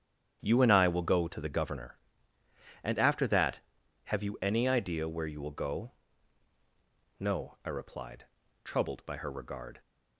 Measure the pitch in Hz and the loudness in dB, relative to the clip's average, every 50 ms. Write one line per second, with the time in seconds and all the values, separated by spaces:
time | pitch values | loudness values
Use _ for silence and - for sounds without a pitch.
0 | _ _ _ _ _ _ _ _ - 98 113 123 127 117 104 98 92 90 85 87 | _ _ _ _ _ _ _ _ 0 2 4 6 8 8 8 8 8 6 4 2
1 | 85 87 92 90 85 82 - - 73 76 71 82 78 - 76 65 57 - - _ | 2 4 2 2 2 0 -4 -6 -6 -2 -2 -2 -2 -2 -4 -8 -8 -12 -16 _
2 | _ _ _ _ _ _ _ _ _ _ _ _ - - - - - 104 117 113 | _ _ _ _ _ _ _ _ _ _ _ _ -20 -20 -20 -6 -4 -2 0 2
3 | 113 143 143 - 139 110 104 95 82 69 - - _ _ _ _ _ _ _ _ | 2 2 2 2 0 2 4 2 2 2 -2 -8 _ _ _ _ _ _ _ _
4 | _ - - 101 104 101 101 - 98 98 107 117 123 131 131 123 95 90 85 78 | _ -4 -4 -2 -2 -4 -4 -2 -2 0 0 0 0 2 0 0 0 -2 -2 -2
5 | 78 80 80 80 80 80 76 73 71 76 71 - 76 71 73 82 110 123 _ _ | -2 -2 -2 -4 -4 -4 -4 -6 -6 -6 -4 -4 -4 -2 -2 -4 -6 -8 _ _
6 | _ _ _ _ _ _ _ _ _ _ _ _ _ _ _ _ _ _ _ _ | _ _ _ _ _ _ _ _ _ _ _ _ _ _ _ _ _ _ _ _
7 | _ _ _ _ 98 101 95 85 67 - - _ _ 80 73 69 - - - 67 | _ _ _ _ -2 -2 0 -2 -4 -8 -14 _ _ -6 -6 -6 -8 -8 -10 -10
8 | 64 58 58 - - _ _ _ _ _ _ _ _ - - 131 104 80 69 - | -10 -10 -12 -16 -20 _ _ _ _ _ _ _ _ -4 -2 -2 -2 -2 -4 -8
9 | _ - 76 - - 73 67 69 67 - 71 64 62 - - - _ _ _ _ | _ -8 -8 -6 -6 -6 -6 -8 -8 -8 -8 -8 -8 -12 -14 -16 _ _ _ _
10 | _ _ _ | _ _ _